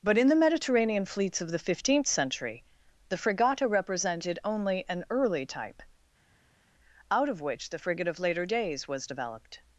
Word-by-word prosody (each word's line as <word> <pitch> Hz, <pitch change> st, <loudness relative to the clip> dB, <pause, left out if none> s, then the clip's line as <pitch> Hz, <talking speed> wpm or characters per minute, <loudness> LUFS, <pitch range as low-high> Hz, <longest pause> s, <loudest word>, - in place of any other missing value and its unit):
But 210 Hz, +2 st, +4 dB
in 250 Hz, +3 st, +7 dB
the 315 Hz, +2 st, +6 dB
Mediterranean 240 Hz, -10 st, +3 dB
fleets 195 Hz, -2 st, -2 dB
of 170 Hz, -2 st, -6 dB
the 170 Hz, -2 st, -2 dB
fifteenth 265 Hz, -, +2 dB
century 125 Hz, -3 st, 0 dB, 0.5 s
the 185 Hz, -, -3 dB
frigata 245 Hz, +7 st, +3 dB
represented 185 Hz, -4 st, -1 dB
only 200 Hz, -3 st, -1 dB
an 175 Hz, -1 st, -4 dB
early 245 Hz, -, +1 dB
type, -, -, -10 dB, 1.3 s
out 285 Hz, -, +3 dB
of 185 Hz, -, -6 dB
which 145 Hz, -, -5 dB
the 165 Hz, -, -8 dB
frigate 175 Hz, +1 st, -2 dB
of 170 Hz, +1 st, -3 dB
later 175 Hz, -1 st, 0 dB
days 180 Hz, -, -2 dB
was 135 Hz, -2 st, -5 dB
developed. 120 Hz, -5 st, -10 dB
185 Hz, 160 wpm, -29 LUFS, 170-230 Hz, 1.3 s, in